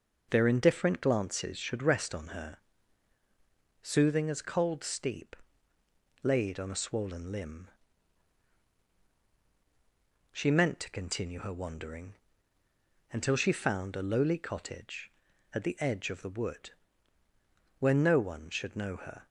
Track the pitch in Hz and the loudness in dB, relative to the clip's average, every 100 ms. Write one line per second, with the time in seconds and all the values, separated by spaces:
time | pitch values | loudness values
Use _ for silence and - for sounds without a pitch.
0 | _ _ _ 113 117 123 165 - 175 180 | _ _ _ 4 6 6 6 6 0 2
1 | 139 113 95 - 87 85 - 120 143 135 | 2 2 0 -4 -6 -6 -6 0 2 2
2 | - 85 78 85 78 - _ _ _ _ | 0 -8 -8 -10 -10 -14 _ _ _ _
3 | _ _ _ _ _ _ _ _ - - | _ _ _ _ _ _ _ _ 0 4
4 | 151 151 156 143 - - 170 156 - - | 4 4 0 -4 -2 0 0 -2 -6 -6
5 | 139 95 - - - _ _ _ _ _ | -6 -6 -14 -20 -20 _ _ _ _ _
6 | _ _ 131 131 101 92 95 95 - 113 | _ _ 2 2 2 -4 -6 -6 -4 -2
7 | 101 85 87 101 80 80 92 _ _ _ | -2 -6 -6 -6 -6 -10 -16 _ _ _
8 | _ _ _ _ _ _ _ _ _ _ | _ _ _ _ _ _ _ _ _ _
9 | _ _ _ _ _ _ _ _ _ _ | _ _ _ _ _ _ _ _ _ _
10 | _ _ _ - 143 151 170 - - - | _ _ _ 0 4 6 4 2 -10 -8
11 | 90 - 87 87 98 90 90 80 80 82 | -6 -4 -4 -4 -6 -6 -6 -6 -8 -10
12 | 90 - _ _ _ _ _ _ _ _ | -12 -18 _ _ _ _ _ _ _ _
13 | _ 117 135 135 - - - 95 95 95 | _ -4 0 2 2 2 0 0 -4 -4
14 | 95 113 147 165 - 95 - 87 - - | 0 2 2 0 -2 -6 -6 -12 -12 -14
15 | - _ _ _ _ 110 92 - 147 101 | -14 _ _ _ _ -4 -4 -2 -2 -2
16 | - 92 95 104 107 73 - _ _ _ | -4 -6 -6 -4 -4 -6 -18 _ _ _
17 | _ _ _ _ _ _ _ _ 135 139 | _ _ _ _ _ _ _ _ 4 6
18 | 160 156 95 78 80 - 95 107 101 87 | 6 4 2 -8 -8 -6 -6 -4 -4 -6
19 | - - - | -10 -14 -18